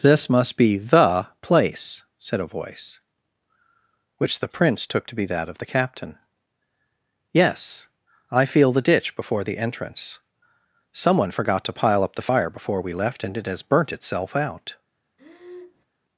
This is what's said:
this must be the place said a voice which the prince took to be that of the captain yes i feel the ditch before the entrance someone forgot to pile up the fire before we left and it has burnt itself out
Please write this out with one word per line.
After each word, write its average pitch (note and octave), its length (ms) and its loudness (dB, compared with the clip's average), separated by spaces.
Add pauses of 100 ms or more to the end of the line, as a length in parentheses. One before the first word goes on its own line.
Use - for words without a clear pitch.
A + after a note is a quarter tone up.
this D3 280 4
must B2 280 0
be G#2+ 220 4
the G#2 480 4 (160)
place - 580 0 (160)
said - 220 -4
a E2+ 160 -8
voice - 460 -10 (1160)
which - 220 -2
the - 80 -4
prince C#3 400 0
took - 180 -2
to - 100 -14
be G#2 120 -4
that E2+ 200 -4
of E2+ 120 -14
the A2+ 60 -10
captain B2+ 520 -4 (1160)
yes - 540 0 (440)
i C3 160 4
feel C#3 240 6
the C3 100 2
ditch - 340 0
before G#2 280 -4
the G2+ 160 -6
entrance - 580 -6 (760)
someone D3+ 380 2
forgot G2 360 -2
to - 80 -6
pile G2+ 300 2
up - 120 -4
the - 120 -6
fire A#2 240 2
before G#2 320 -6
we F2+ 120 -8
left G2+ 320 -4
and G2 120 -8
it G#2 80 -8
has F#2+ 160 -6
burnt D3+ 300 0
itself F#2 460 -4
out C3 400 -8 (1400)